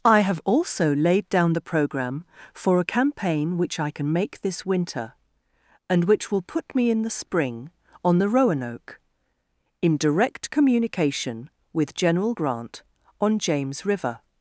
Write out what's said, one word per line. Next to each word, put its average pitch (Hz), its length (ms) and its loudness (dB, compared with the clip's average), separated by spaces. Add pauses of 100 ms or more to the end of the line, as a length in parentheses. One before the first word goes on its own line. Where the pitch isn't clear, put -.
I 220 180 6
have 190 240 0
also 190 500 2
laid 175 340 2
down 170 240 2
the 160 80 0
programme 143 640 -2 (300)
for 180 240 2
a 175 60 0
campaign 180 720 0
which - 200 -2
I 151 120 -2
can 147 200 -4
make 170 300 -2
this - 240 -6
winter, 175 480 -2 (760)
and 175 180 2
which 208 260 2
will 196 100 0
put - 320 -8
me 240 160 2
in 220 140 0
the 226 80 -4
spring 131 580 -4 (340)
on 175 160 6
the 196 120 2
Roanoke, 156 720 -2 (800)
in 160 160 2
direct 156 520 0
communication 185 1000 0 (240)
with 156 200 0
General 185 400 0
Grant 123 520 -6 (360)
on 214 200 0
James 139 480 -2
River. 143 320 -2 (220)